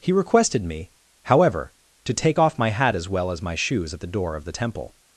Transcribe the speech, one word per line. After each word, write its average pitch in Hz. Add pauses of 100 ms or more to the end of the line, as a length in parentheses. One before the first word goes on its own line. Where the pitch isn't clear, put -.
He 175
requested 190
me, 82 (320)
however, 131 (320)
to 123
take 160
off 160
my 113
hat 113
as 87
well 90
as 82
my 85
shoes 85
at 80
the -
door 87
of 76
the 82
temple. 107 (240)